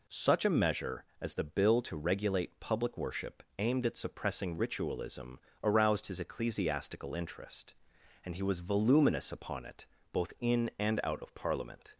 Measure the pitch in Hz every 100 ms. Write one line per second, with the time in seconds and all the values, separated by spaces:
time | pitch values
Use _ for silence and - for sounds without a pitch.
0 | _ - - 165 208 156 85 78 65 64
1 | - _ 87 - 76 - 104 117 117 76
2 | 80 98 101 95 87 _ - 113 120 -
3 | 69 - - _ - - 110 131 120 -
4 | 92 - 104 - 92 85 117 - 82 64
5 | 58 - 62 64 _ _ 107 107 107 107
6 | - 90 87 - 117 107 82 73 - -
7 | 71 78 85 - - - - - _ _
8 | - - 92 90 98 87 87 101 107 147
9 | 135 71 - - - 67 58 - - _
10 | _ 90 87 - 120 120 117 - 107 110
11 | 78 78 - - 85 73 60 52 -